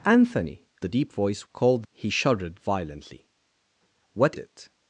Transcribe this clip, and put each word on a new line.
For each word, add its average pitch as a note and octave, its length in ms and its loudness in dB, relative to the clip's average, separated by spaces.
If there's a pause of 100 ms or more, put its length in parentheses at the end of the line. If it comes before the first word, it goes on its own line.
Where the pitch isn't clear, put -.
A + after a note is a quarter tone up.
"Anthony!" G3+ 600 2 (160)
the F#2 80 -4
deep C3 240 -2
voice G2+ 400 -2
called. B2 380 2
He - 180 -8
shuddered F#2+ 480 -2
violently. D#2+ 680 -6 (840)
"What C#3 240 0
it?" - 320 -16 (200)